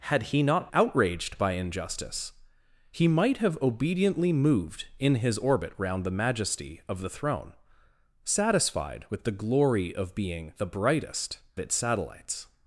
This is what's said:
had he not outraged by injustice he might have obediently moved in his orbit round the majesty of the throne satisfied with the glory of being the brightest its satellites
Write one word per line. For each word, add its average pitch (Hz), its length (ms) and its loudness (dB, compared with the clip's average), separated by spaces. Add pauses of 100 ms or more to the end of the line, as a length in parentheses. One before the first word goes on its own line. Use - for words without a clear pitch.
had 143 180 2
he 143 200 2
not 151 300 2
outraged 113 640 2
by 98 160 2
injustice 90 800 -6 (580)
he 170 160 2
might 180 320 4
have 185 220 0
obediently 170 720 2
moved 135 540 2 (120)
in 139 160 4
his 117 220 0
orbit 117 400 0
round 95 280 -2
the 92 60 -2
majesty 98 760 -4
of 95 120 -4
the 92 80 -6
throne 101 440 -4 (720)
satisfied 143 840 0
with - 160 -6
the 117 80 0
glory 110 600 2
of 95 200 -6
being 85 440 -4
the 101 80 -2
brightest 113 760 -2 (180)
its - 160 -4
satellites - 760 -4 (180)